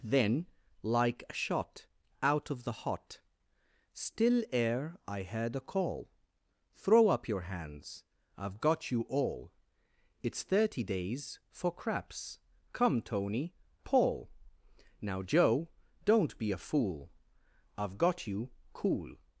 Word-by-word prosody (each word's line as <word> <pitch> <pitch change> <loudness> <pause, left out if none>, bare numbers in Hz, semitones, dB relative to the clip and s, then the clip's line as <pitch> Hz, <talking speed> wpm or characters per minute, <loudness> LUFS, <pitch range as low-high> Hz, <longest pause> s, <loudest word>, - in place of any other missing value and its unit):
Then, 125 - +3 0.3
like 120 +2 +2
a - - -9
shot - - -2 0.4
Out 145 +1 +3
of 130 -4 -4
the 120 - -3
hot 110 - -6 0.7
Still 240 +1 +2
air, 125 +7 0
I 100 -1 -4
heard 115 +5 -3
a - - -1
call: 190 +8 -3 0.6
"Throw 220 +1 +7
up 120 -9 +1
your 105 -5 -1
hands! 85 -5 -9 0.3
I've 100 +1 -7
got 155 +4 +2
you 120 -2 +1
all! 130 - -2 0.7
It's - - -2
thirty 200 - +2
days 100 +7 -4
for 175 -1 -1
craps. - - -5 0.3
Come, 145 - +4
Tony, 110 - -2 0.3
Paul! - - +3 0.7
Now, 95 -2 -3
Joe, 115 - +4 0.3
don't 210 -8 +4
be 110 -3 -1
a 95 - -1
fool! 95 - -1 0.7
I've 100 -1 -4
got 175 - +2
you 105 +4 -4 0.2
cool." - - -1
120 Hz, 125 wpm, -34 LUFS, 100-155 Hz, 0.7 s, Throw